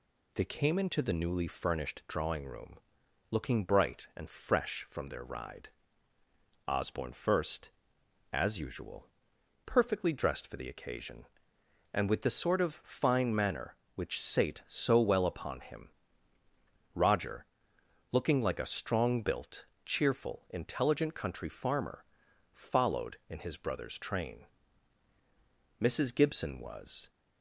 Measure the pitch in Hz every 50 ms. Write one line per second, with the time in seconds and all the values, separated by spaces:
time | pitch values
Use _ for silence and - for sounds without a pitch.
0 | _ _ _ _ _ _ _ - 92 - - - 147 151 156 147 196 180 - -
1 | 131 110 90 82 82 85 90 90 87 85 - - - 90 85 80 73 - - -
2 | _ - - 85 78 80 82 76 69 67 60 57 58 62 67 - _ _ _ _
3 | _ _ _ _ _ _ 110 110 - - 120 110 95 - 101 98 87 64 60 -
4 | - - _ - 82 - - - - - 110 82 - - - - - - - -
5 | 69 69 - 62 62 64 64 57 57 50 50 52 - - _ _ _ _ _ _
6 | _ _ _ _ _ _ _ _ _ _ _ _ _ - 69 67 67 - _ -
7 | 65 64 64 - - 110 107 85 78 - - - - - _ _ _ _ _ _
8 | _ _ _ _ _ _ - 67 85 104 107 95 73 64 - - 57 50 50 52
9 | - _ _ _ _ _ _ _ _ _ _ _ _ - - 254 233 - 214 -
10 | - 175 151 - - 85 67 - - - - 73 65 62 62 - - 67 60 58
11 | - - 60 57 - - _ _ _ _ _ _ _ _ _ _ _ _ - 104
12 | 101 98 107 107 - 123 - - - 175 180 180 180 160 - - _ - - -
13 | - 131 123 127 127 120 110 107 104 98 85 64 - - - _ _ _ _ -
14 | 87 - - - - - - 131 104 76 - - - - - - - - 117 120
15 | 117 101 98 95 92 87 - - - 73 65 65 - - - 53 57 - _ _
16 | _ _ _ _ _ _ _ _ _ _ _ _ _ _ _ _ _ _ _ 87
17 | 87 98 104 92 - 60 53 - - _ _ _ _ _ _ _ _ _ _ _
18 | _ _ - 127 - - 147 135 117 95 85 - 69 - - - - - 113 110
19 | 117 123 123 120 101 - 65 64 - _ - - - - _ _ _ - - -
20 | 151 139 135 - - - - - _ _ - 85 80 - - - 127 147 151 -
21 | 160 156 - - - 92 80 - - 78 - - - 123 143 143 107 - - -
22 | - _ _ _ _ _ _ _ _ _ _ - - - - 131 127 107 73 60
23 | 57 57 - - _ _ 85 82 - 87 76 - - - 65 - 60 58 - -
24 | - - 104 92 82 64 53 53 - _ _ _ _ _ _ _ _ _ _ _
25 | _ _ _ _ _ _ _ _ _ _ _ _ _ _ _ _ 107 123 - -
26 | 147 123 - - 143 143 - - - 73 67 62 60 60 57 52 50 - - -
27 | - - _ _ _ _ _ _